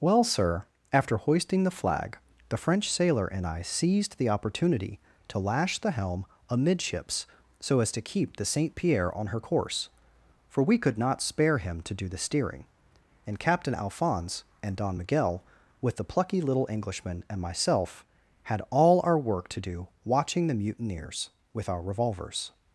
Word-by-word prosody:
"Well, 210 +10 +7
sir, 85 - +2 0.3
after 135 -4 +4
hoisting 170 - +3
the 185 0 0
flag - - -1 0.3
the - - -1
French 190 +5 +2
sailor 175 -4 +3
and 95 -1 -5
I 80 0 -5
seized 190 - +1
the 125 -4 +1
opportunity 110 - 0 0.3
to - - -4
lash 135 - +1
the 215 - 0
helm 95 - -4 0.2
amidships 160 +9 0 0.3
so 135 -3 +3
as 110 - +2
to 115 - -6
keep 180 -9 -2
the 105 - -4
Saint 150 +8 +1
Pierre 130 - +2
on 105 +2 -5
her 115 +3 -4
course, 115 - -1 0.6
for 140 - +1
we 225 - +6
could 140 - 0
not 130 +3 +1
spare 155 -1 +3
him 90 -7 -6
to 105 +5 -7
do 95 0 -6
the 95 0 -8
steering, 110 - -1 0.6
and 105 -1 -7
Captain 165 - +2
Alphonse 100 - -2 0.2
and 100 -2 -5
Don 95 -2 -3
Miguel, 90 - +1 0.4
with - - 0
the - - -4
plucky 185 +1 0
little 130 -2 +1
Englishman 95 -4 -6
and 105 -3 -6
myself, 85 -1 0 0.4
had 110 -3 -2
all 165 +7 +8
our 170 -2 +5
work 105 -10 -2
to - - -7
do 90 -1 -8 0.2
watching 145 +8 +2
the 115 -9 0
mutineers 105 -6 -5 0.2
with - - -5
our 90 - -2
revolvers! 100 +1 -3
115 Hz, 170 wpm, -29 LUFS, -, 0.6 s, all